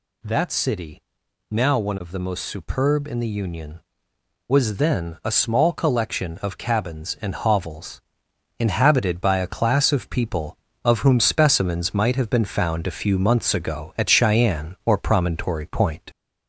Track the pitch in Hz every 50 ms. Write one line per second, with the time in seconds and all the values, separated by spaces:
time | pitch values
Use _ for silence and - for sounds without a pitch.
0 | _ _ _ _ - 104 110 123 180 - - - - 139 110 90 85 78 78 -
1 | _ _ _ _ _ _ _ _ _ _ 107 110 123 143 143 120 101 101 101 92
2 | 90 85 87 90 92 92 90 - - - - 98 - - - - 135 143 147 147
3 | 143 135 123 120 120 113 104 101 98 90 85 82 80 73 82 82 _ _ _ _
4 | _ _ _ _ _ _ _ _ _ - 127 143 123 110 104 95 143 165 143 92
5 | 85 85 80 - - 113 - - - 117 113 123 151 175 - - - 156 127 120
6 | 113 - - - 92 82 82 - - 98 - - - 120 117 113 92 90 78 78
7 | 78 - - - - 101 90 - - 110 107 98 - 85 78 78 - - - -
8 | _ _ _ _ _ _ _ _ _ _ _ _ 117 107 87 98 123 147 151 131
9 | 101 92 85 87 - 98 95 95 92 - - - 117 117 123 143 139 - 147 123
10 | - _ - 127 120 - - 85 78 76 - _ _ _ _ _ _ 120 120 107
11 | - 139 127 120 - - - - 156 147 - - 95 90 85 85 87 - - 101
12 | 104 120 120 135 120 110 - 117 107 - - - 92 85 80 85 82 92 - -
13 | - 104 98 95 92 104 123 117 - - - 92 85 82 78 76 76 78 - -
14 | 107 - - - 123 107 107 113 120 110 87 76 76 82 92 _ _ 117 107 98
15 | - - 110 95 87 87 82 80 - - 82 78 76 - - - - 82 73 -
16 | _ - _ _ _ _ _ _ _